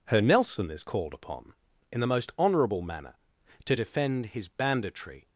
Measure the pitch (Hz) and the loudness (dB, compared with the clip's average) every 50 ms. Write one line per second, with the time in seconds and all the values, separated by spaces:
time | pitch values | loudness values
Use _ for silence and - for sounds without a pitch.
0 | _ - 117 107 104 123 185 247 247 - - - 95 80 78 78 - - - 104 | _ 4 4 4 6 6 6 6 4 2 -2 -4 -4 -4 -6 -10 -8 -4 -2 -2
1 | 85 76 71 - - - 73 62 57 - - _ _ _ _ _ _ _ - 117 | -2 -4 -8 -12 -10 -10 -10 -10 -10 -18 -20 _ _ _ _ _ _ _ -4 -2
2 | 120 123 127 123 117 - _ - 170 202 190 160 131 107 101 90 87 85 85 78 | 0 0 0 0 -2 -4 _ 2 2 4 4 4 4 2 2 -4 -4 -6 -8 -10
3 | 71 65 - _ _ _ _ _ _ _ - _ - - 135 120 110 - - 151 | -12 -14 -18 _ _ _ _ _ _ _ -20 _ -2 -2 0 0 0 -2 -2 -2
4 | 143 135 131 127 117 104 - 123 98 90 _ - 131 139 135 127 104 90 - - | 0 0 0 -2 -4 -6 -8 -10 -10 -8 _ -2 0 0 0 0 -2 -4 -8 -10
5 | - 85 67 67 _ _ _ | -14 -14 -16 -18 _ _ _